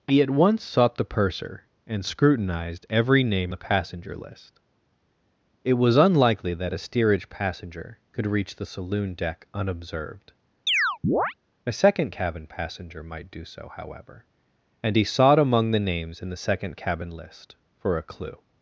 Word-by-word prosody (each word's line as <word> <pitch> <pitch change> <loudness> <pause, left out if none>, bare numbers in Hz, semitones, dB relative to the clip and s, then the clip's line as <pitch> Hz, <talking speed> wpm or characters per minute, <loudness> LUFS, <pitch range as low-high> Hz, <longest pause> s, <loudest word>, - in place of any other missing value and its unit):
He 140 +1 +6
at 140 - +1
once 180 +11 +4
sought 120 -1 +3
the - - -2
purser 100 -6 -3 0.2
and 105 -4 -6
scrutinized 90 - 0
every 130 +5 +4
name 95 -6 -1
the 90 - -8
passenger 90 -3 -3
list. - - -18 1.0
It 130 0 +3
was 120 0 +4
unlikely 125 - +5
that 90 +1 -5
a - - -3
steerage 105 -6 0
passenger 95 +3 -8
could 115 -3 -5
reach 100 -1 -3
the - - -7
saloon 95 0 -5
deck 85 0 -6
unobserved; 85 -5 -8 1.3
a 120 - -2
second 185 - +3
cabin 85 -5 -6
passenger 80 -1 -10
might 80 -1 -13
do - - -13
so, - - -16
however, - - -16 0.6
and 110 -2 -1
he 110 - +5
sought 135 +8 +6
among 115 -6 +3
the 110 - +3
names 85 -3 -5
in 90 - -7
the 90 - -8
second - - -4
cabin 85 0 -5
list 80 -1 -18 0.2
for - - -1
a - - -6
clue. - - -13
100 Hz, 155 wpm, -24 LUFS, 85-120 Hz, 1.3 s, He